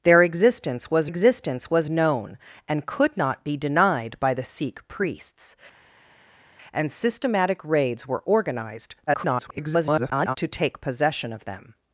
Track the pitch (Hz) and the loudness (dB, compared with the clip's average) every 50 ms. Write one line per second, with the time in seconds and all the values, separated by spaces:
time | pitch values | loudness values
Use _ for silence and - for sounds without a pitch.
0 | _ 175 170 170 175 170 165 170 196 247 247 - - 151 123 120 - - 160 160 | _ 8 8 8 8 6 4 4 4 4 4 2 -4 -4 -4 -4 -4 0 0 0
1 | 156 147 165 175 190 247 254 - - 156 127 123 - - 165 165 156 151 160 165 | 0 0 -2 4 4 4 4 2 -4 -4 -6 -6 -4 0 0 0 0 0 0 2
2 | 160 160 143 120 101 101 95 - - - - - _ - 151 151 143 - - - | 2 2 2 0 -4 -10 -14 -18 -20 -20 -20 -20 _ -4 -4 -4 -4 -6 0 0
3 | 180 202 - 196 151 131 127 _ _ 151 147 139 151 143 143 165 190 196 165 123 | 0 0 2 -2 -2 -2 -2 _ _ -8 -6 -4 -4 0 4 4 4 4 4 0
4 | 113 113 - - - 131 127 127 131 - - - 156 123 - - _ _ - - | -4 -8 -6 -2 0 0 0 0 -4 -8 -6 -6 -6 -6 -6 -12 _ _ -6 -4
5 | 202 165 104 - - - - - - - - _ - - _ _ _ _ _ _ | -4 -4 -4 -8 -12 -16 -14 -10 -10 -10 -10 _ -20 -20 _ _ _ _ _ _
6 | _ _ _ _ _ _ _ _ _ _ _ - - - - 143 151 147 - - | _ _ _ _ _ _ _ _ _ _ _ -20 -20 -6 -4 -2 -2 -2 -2 -2
7 | - 233 226 - - 254 220 196 185 185 190 - - 156 156 151 139 123 120 113 | -2 -2 0 0 -2 0 2 2 2 0 0 -4 -2 0 2 2 2 2 -2 -4
8 | - 131 127 - _ - 202 220 190 156 127 120 113 110 110 113 - - - _ | -4 -6 -6 -4 _ 2 2 2 2 0 -6 -6 -8 -8 -10 -12 -14 -14 -16 _
9 | _ - - - - 160 127 123 - - - - 151 151 156 170 156 147 151 156 | _ -2 -2 0 0 0 0 0 -2 -6 -12 -10 -6 0 0 0 2 2 0 0
10 | 165 143 143 139 143 131 131 - 165 147 - - 165 135 - - - 147 127 123 | 0 -2 -2 -2 -2 -2 -2 -4 -4 -4 -2 -2 -2 -2 -2 -6 -8 -8 -2 0
11 | 147 151 151 - - 117 113 107 - 104 95 95 - - 110 _ _ _ | 0 0 0 -2 -8 -8 -10 -10 -10 -12 -12 -12 -16 -20 -20 _ _ _